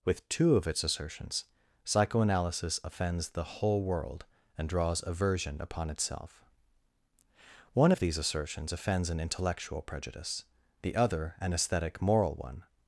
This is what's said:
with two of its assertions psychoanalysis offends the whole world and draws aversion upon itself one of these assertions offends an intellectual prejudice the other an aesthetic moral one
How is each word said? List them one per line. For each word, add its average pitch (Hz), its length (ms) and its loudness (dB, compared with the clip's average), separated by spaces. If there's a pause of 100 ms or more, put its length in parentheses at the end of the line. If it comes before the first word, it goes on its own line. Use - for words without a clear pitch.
with - 260 0
two 160 260 6
of 92 100 4
its 82 180 -2
assertions - 600 -4 (400)
psychoanalysis 98 960 2
offends 87 460 -2
the - 320 -6
whole 104 220 2
world 90 420 -4 (320)
and 80 100 -2
draws 85 380 2
aversion 90 560 0
upon 80 300 -4
itself - 520 -8 (1300)
one 156 180 8
of 185 100 6
these 82 200 0
assertions 76 540 -4
offends 90 380 0
an 80 80 -2
intellectual 85 640 -4
prejudice - 640 -10 (380)
the - 120 -2
other 87 460 0
an 90 120 0
aesthetic 82 480 -2
moral 98 340 4
one 65 300 -12 (220)